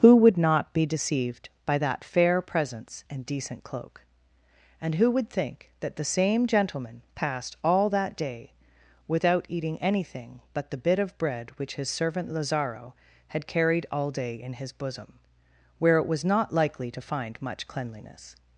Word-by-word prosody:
Who 235 +1 +13
would 230 -4 +9
not 160 -3 +3
be 160 -1 +3
deceived 135 -6 -2
by 145 -1 +2
that 145 -2 -1
fair 175 +1 +4
presence 145 -10 -4
and 135 -3 -8
decent 140 0 -6
cloak? 60 - -10 0.7
And 160 -1 -2
who 230 +7 +5
would 250 -2 0
think - - -5
that - - -5
the 150 - -4
same 205 +9 +3
gentleman 140 - 0
passed 130 -5 -4
all 190 +5 +5
that 195 -1 0
day 130 -7 -7 0.6
without 175 +2 +3
eating 160 -2 -3
anything 135 - -2
but 145 -1 -5
the 140 - -4
bit 175 +9 +2
of 200 -1 -2
bread 120 -7 -3
which 140 -1 -6
his 140 -2 -4
servant 165 +2 -2
Lazaro 140 -6 -2 0.4
had 155 - -2
carried 165 +1 +2
all 145 0 -1
day 120 -5 -5
in 130 +1 -9
his 130 +1 -9
bosom, 135 -2 -9 0.6
where 165 -1 +7
it 160 - +2
was 160 -2 -1
not 200 +3 +2
likely 145 -6 +1
to 130 - -10
find 125 -5 -5
much 125 -2 -7
cleanliness? 105 - -11
150 Hz, 170 wpm, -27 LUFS, 130-175 Hz, 0.7 s, Who